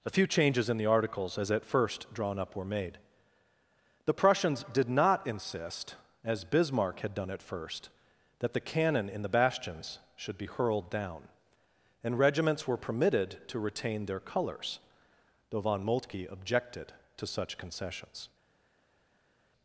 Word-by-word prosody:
A - - -3
few 190 0 +5
changes 140 - +4
in 120 -2 +2
the 110 -1 0
articles 110 -4 +2
as 105 0 -1
at 105 - +2
first 120 -6 +1
drawn 100 -3 -3
up 95 - -5
were 95 -2 -5
made. 100 -3 -4 1.1
The 155 - +3
Prussians 195 -6 +5
did 130 -1 +3
not 150 +9 +5
insist, 110 -5 -6 0.3
as 115 -3 -2
Bismarck 135 - +2
had 105 -2 -4
done 100 -1 -4
at 95 - -7
first, 85 -4 -8 0.5
that - - -2
the - - 0
cannon 160 -10 +2
in 105 +1 -7
the 100 - -4
bastions 120 -8 +1 0.2
should - - -8
be - - -6
hurled 105 -7 0
down, 95 -8 -5 0.8
and 120 +1 -1
regiments 155 +2 +4
were 125 -2 +1
permitted 100 -5 +1
to 120 - -4
retain 105 0 -3
their 95 -1 -4
colors, - - -3 0.7
though 110 -2 -2
Von 100 -2 0
Moltke 105 -5 -2
objected 120 +6 -3 0.2
to - - -6
such - - -4
concessions. - - -9
110 Hz, 150 wpm, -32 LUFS, 100-130 Hz, 1.1 s, few